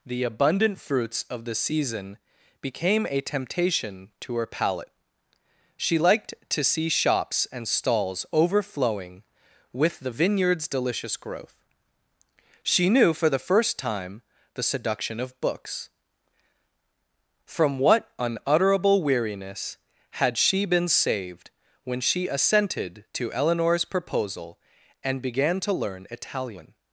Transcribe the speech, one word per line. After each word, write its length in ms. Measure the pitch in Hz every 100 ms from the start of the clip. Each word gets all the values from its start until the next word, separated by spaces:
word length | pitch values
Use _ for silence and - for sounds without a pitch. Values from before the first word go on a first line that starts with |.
The 200 | - 123
abundant 560 | 120 113 143 190 220 190
fruits 460 | - 135 113 - -
of 160 | 120
the 80 | 117
season 640 | 113 - 156 135 110 98 101 _ _ _ _
became 460 | 135 - 175 214 214
a 120 | 139
temptation 880 | - 139 127 - 180 - 107 95 95 _
to 140 | - 117
her 100 | 113
palate; 420 | - 107 90 - _ _ _ _ _ _ _ _ _
she 220 | - 160
liked 340 | 170 220 - - _
to 140 | -
see 260 | 139 - 160
shops 580 | - 147 104 - - -
and 160 | 127 117
stalls 580 | - - 113 95 95 -
overflowing 880 | 165 185 202 - 143 123 104 90 90 _ _ _ _ _
with 280 | 127 160 -
the 100 | 131
vineyard's 600 | 117 185 202 180 175 -
delicious 480 | 135 123 117 113 -
growth. 400 | 110 82 - _ _ _ _ _ _ _ _ _ _ _
She 260 | - - 180
knew 240 | 247 190
for 160 | 160 156
the 160 | 139
first 320 | - 196 220 -
time 460 | 127 104 92 104 _ _ _
the 80 | -
seduction 560 | 120 127 113 107 - 110
of 200 | 127 _
books. 480 | 147 78 - - - _ _ _ _ _ _ _ _ _ _ _ _ _ _ _
From 320 | - - 151 135
what 320 | 139 226 - -
unutterable 840 | 123 117 - 156 190 196 196 196
weariness 760 | 147 127 113 101 95 98 - - _ _ _
had 260 | - 131 117
she 280 | - 190
been 220 | 196 175 175
saved 640 | - - 104 92 87 - _ _ _
when 160 | - 123
she 300 | - 180 180
assented 760 | 139 - 214 208 123 92 92 -
to 180 | - 120
Eleanor's 520 | 123 151 170 165 170
proposal 720 | - 185 - 127 101 90 82 85 _ _ _ _
and 180 | 135 135
began 380 | 123 120 147 185
to 140 | 208
learn 340 | 175 110 92 92
Italian! 680 | 123 - 135 127 98 80 _ _